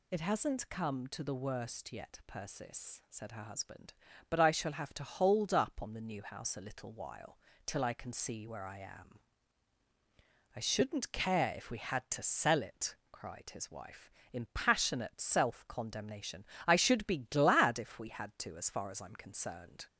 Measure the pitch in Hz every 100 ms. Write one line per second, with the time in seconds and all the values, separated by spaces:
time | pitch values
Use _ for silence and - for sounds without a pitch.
0 | _ 175 165 220 302 262 - - 165 135
1 | 127 - 147 131 135 127 117 - - 110
2 | - - - 101 101 - 92 - - -
3 | _ - 104 110 107 101 - - - _
4 | - - _ 165 160 156 160 147 147 -
5 | 131 - 190 214 202 156 110 - 107 113
6 | 113 104 - 104 113 - 98 - - 113
7 | 73 50 - - _ _ - 147 123 117
8 | 123 - - 113 107 110 95 98 98 95
9 | 92 - _ _ _ _ _ _ _ _
10 | _ _ _ _ _ 110 - - 262 294
11 | - - 185 180 120 - - 117 - 131
12 | - - - - 151 156 95 _ - -
13 | _ - 98 90 - 82 - 71 - -
14 | - _ - 127 117 - - 226 - 127
15 | 113 - - 185 127 - - - 113 107
16 | 104 104 - 90 - - - 175 - 247
17 | 202 160 117 147 151 294 127 120 107 -
18 | 113 - 104 - 107 82 - - 98 95
19 | 95 104 98 101 107 87 85 - -